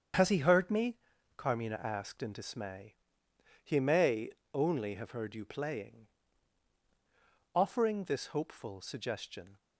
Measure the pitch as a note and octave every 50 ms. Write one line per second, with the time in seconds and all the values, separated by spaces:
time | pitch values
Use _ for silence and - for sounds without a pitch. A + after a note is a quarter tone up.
0 | _ _ - - F#3 - G#3 E3 C3 E3 F3+ F3+ F3+ - G#3 G#3+ A#3 B3 A#3 _
1 | _ _ _ _ _ _ _ - - C#3+ A#2+ A#2 A#2 A2 G#2+ - - A2 G#2+ G2+
2 | G2 - - - C3+ G#2+ G2+ - G2+ - - B2+ G#2 G2 F#2+ G2 G#2 G#2+ _ _
3 | _ _ _ _ _ _ _ _ _ _ - _ _ - D#3 C#3+ C3 C#3 D#3 F3+
4 | F3 C#3+ A#2 A2 A2+ - - _ _ _ - C#3 D3 E3+ E3+ C3 G#2+ G#2 G2+ F#2
5 | A2+ - - A#2+ A2 G#2 G#2 A2 G#2 _ - C#3+ C#3+ D3+ D3+ A2 G2+ A#2 A2+ A2+
6 | A2+ _ _ _ _ _ _ _ _ _ _ _ _ _ _ _ _ _ _ _
7 | _ _ _ _ _ _ _ _ _ _ _ F3 G3 - - B3 A#3 A3 G#3+ G#3
8 | F#3 - D3 - - - - D3 C#3 - - - - A2 G2 F#2+ - - - A#2+
9 | - B2+ A2 - - - - G2+ F2 G2 G2 _ _ _ _